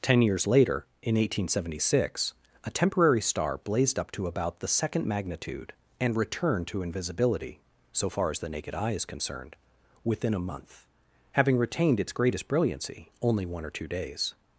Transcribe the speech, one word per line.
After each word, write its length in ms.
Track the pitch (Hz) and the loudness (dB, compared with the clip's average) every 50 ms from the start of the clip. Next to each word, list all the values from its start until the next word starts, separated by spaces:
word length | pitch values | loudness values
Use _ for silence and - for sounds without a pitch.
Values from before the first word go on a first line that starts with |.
Ten 220 | - - 127 123 120 | 4 6 6 6 6
years 240 | 107 98 87 - | 4 4 2 2
later, 400 | 98 117 139 127 87 69 71 - _ _ _ - | 4 6 6 6 6 2 -4 -6 _ _ _ -2
in 120 | 113 113 | 0 2
eighteen 320 | 110 113 - - 107 92 | 2 2 0 0 -4 -2
seventy 540 | 82 - 104 82 80 78 76 - - - 135 | 0 -2 -2 -2 -4 -4 -2 0 2 2 2
six, 320 | 85 - _ - - - - _ _ _ _ _ - | 2 0 _ -4 -4 -4 -6 _ _ _ _ _ -12
a 80 | - | -6
temporary 500 | - - 175 190 - 180 170 156 131 113 | 0 0 0 2 4 4 4 4 4 4
star 380 | - - - 101 80 73 65 - | 2 0 0 0 -2 -2 -2 -4
blazed 400 | _ 104 104 120 135 123 - - | _ -2 2 2 2 2 0 -2
up 100 | 85 - | -4 -4
to 140 | - - 95 | -6 -4 -4
about 340 | 87 87 95 85 85 - _ | -4 -2 -2 -4 -4 -4 _
the 80 | - | -2
second 380 | 95 - - - 151 - 170 - | 0 2 2 2 0 -2 -2 -2
magnitude, 680 | - 104 104 98 90 85 - - - - 67 - - - _ _ _ _ _ | -2 -2 -2 -4 -6 -8 -8 -8 -8 -8 -10 -10 -14 -18 _ _ _ _ _
and 180 | 127 120 110 | -2 0 0
returned 480 | 113 107 - - - - 165 120 92 85 | 0 -2 -2 -4 -2 0 0 0 0 -2
to 140 | - - 98 | -4 -6 -6
invisibility, 800 | 92 87 82 95 90 87 85 85 123 123 107 80 69 64 - _ _ _ _ _ _ _ - | -6 -4 -6 -6 -6 -6 -2 0 2 2 2 -2 -4 -10 -12 _ _ _ _ _ _ _ -2
so 160 | - - 95 | -2 -2 0
far 220 | - 101 92 80 | -2 -2 -2 0
as 80 | 76 - | -2 -2
the 100 | - 80 | -4 -4
naked 240 | 78 78 - - - | -6 -6 -8 -6 -6
eye 200 | 85 104 113 110 | -4 -2 -2 -2
is 120 | 85 - | -2 -4
concerned, 500 | - - 73 - - 71 64 64 69 - _ _ _ _ _ _ _ _ _ _ | -6 -4 -6 -6 -6 -6 -8 -12 -14 -18 _ _ _ _ _ _ _ _ _ _
within 300 | 117 110 - - 113 107 | -2 -2 0 0 0 0
a 140 | 92 90 | 0 -2
month, 400 | 90 78 67 - - - - - _ _ _ _ _ _ _ _ _ - | -4 -6 -10 -12 -18 -20 -20 -20 _ _ _ _ _ _ _ _ _ 2
having 240 | 143 131 135 131 | 2 4 4 4
retained 420 | 120 120 - - - 170 165 127 101 | 2 2 0 0 2 4 4 4 2
its 140 | - - | 0 -2
greatest 360 | - - 120 127 113 - - | 0 2 2 2 2 0 -4
brilliancy 640 | _ 135 160 170 113 76 - - - - - 82 - _ _ | _ 0 2 2 0 0 -2 -6 -10 -10 -14 -16 -20 _ _
only 240 | - 120 113 104 95 | 0 2 2 2 0
one 200 | 87 87 82 80 | -4 -6 -6 -8
or 40 | 76 | -8
two 180 | - - 80 | -8 -8 -6
days. 480 | 73 87 90 82 67 71 - - - - _ _ _ _ | -4 -4 -4 -4 -6 -4 -6 -6 -6 -6 _ _ _ _